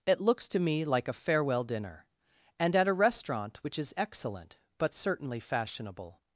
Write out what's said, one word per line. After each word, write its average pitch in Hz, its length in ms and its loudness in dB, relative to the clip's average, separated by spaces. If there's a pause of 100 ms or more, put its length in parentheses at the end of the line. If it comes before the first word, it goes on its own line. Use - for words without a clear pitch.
It 185 140 4
looks 220 300 2
to 202 100 0
me 160 240 2
like 131 240 2
a 131 60 -4
farewell 139 500 2
dinner, 104 440 -6 (520)
and 170 160 2
at 190 120 6
a 196 60 2
restaurant 151 680 0
which - 140 -6
is 147 180 -6
excellent, 104 640 -6 (200)
but - 180 -2
certainly 139 440 -4
fashionable. 104 840 -6 (140)